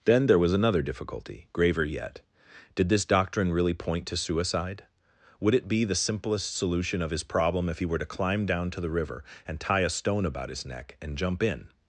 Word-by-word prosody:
Then 125 +4 +6
there - - +8
was 85 +1 +4
another 110 +3 +4
difficulty - - -9
graver 85 -2 +3
yet. 75 -1 -7 0.5
Did 95 -2 +2
this 105 -2 +4
doctrine 95 -1 +2
really 85 0 +2
point 85 0 -4
to 85 - -3
suicide? 90 +2 -2 0.5
Would 105 +5 +4
it - - +1
be 110 +1 +2
the 95 -5 0
simplest 105 0 0
solution 90 0 -1
of 80 - -3
his 80 0 -2
problem 85 +2 +1
if 85 -1 -4
he 90 - -2
were 85 -1 -1
to - - -5
climb 100 +2 -1
down 90 -1 0
to 95 - -7
the 85 - -3
river, 80 -2 -4 0.2
and - - -7
tie - - +2
a - - +2
stone 100 -1 0
about 65 -5 -5
his - - -7
neck, 60 -2 -13
and 75 -2 -8
jump 90 +4 -2
in? 110 -2 -1
90 Hz, 210 wpm, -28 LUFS, 85-100 Hz, 0.5 s, there